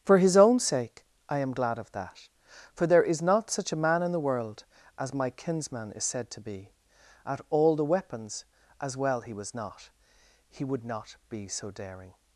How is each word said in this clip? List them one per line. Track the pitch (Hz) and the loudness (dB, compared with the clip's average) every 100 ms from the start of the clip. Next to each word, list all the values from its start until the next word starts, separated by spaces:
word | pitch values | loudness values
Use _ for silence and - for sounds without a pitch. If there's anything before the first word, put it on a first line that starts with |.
For | - 196 | 6 6
his | 185 | 8
own | 190 214 247 | 8 8 6
sake, | - 135 117 - _ _ - | 2 -2 -4 -12 _ _ -4
I | 143 | -2
am | 135 | -2
glad | 131 120 117 | -2 -2 -2
of | 113 | -8
that; | 104 90 - - _ _ - - | -10 -10 -14 -20 _ _ -20 -20
for | - 170 | -4 4
there | 175 | 6
is | - 160 | 6 0
not | 170 208 220 | 2 2 2
such | - 190 | -6 -4
a | |
man | 160 160 170 | -2 0 2
in | 175 | 0
the | 175 | -2
world | 143 127 110 107 _ _ - - | 0 -2 -4 -12 _ _ -20 -10
as | 135 | -6
my | 139 127 | -4 -4
kinsman | - - 165 143 123 107 | -4 -6 -6 -6 -10 -10
is | 107 | -6
said | - 127 113 | -6 -6 -8
to | - | -12
be, | 107 98 98 _ _ _ _ _ - | -12 -14 -14 _ _ _ _ _ -10
at | 139 - | -10 0
all | 151 160 156 | 4 4 4
the | |
weapons | 147 185 - 117 110 - - _ _ _ | 0 0 -2 -14 -12 -14 -16 _ _ _
as | 139 | -10
well | 131 135 123 | -4 -2 -2
he | 113 | -6
was | 104 101 | -12 -10
not; | 120 101 - - _ _ _ _ _ _ | -10 -10 -12 -20 _ _ _ _ _ _
he | - | -12
would | 139 135 | -6 -6
not | 117 110 107 - _ | -6 -10 -12 -20 _
be | 113 98 | -12 -10
so | - 107 | -10 -12
daring. | 98 98 92 92 _ _ | -12 -14 -14 -20 _ _